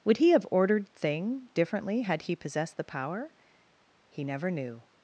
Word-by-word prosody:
Would 225 +1 +5
he 330 +4 +8
have 315 - +6
ordered 195 +2 +3
thing 210 - -3
differently 200 +7 0
had 170 -10 -1
he 175 - -2
possessed 150 +1 -5
the 160 - -3
power? 175 - -6 0.7
He 150 - -9
never 140 +6 -3
knew. 125 -8 -6
180 Hz, 165 wpm, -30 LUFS, 150-215 Hz, 0.7 s, he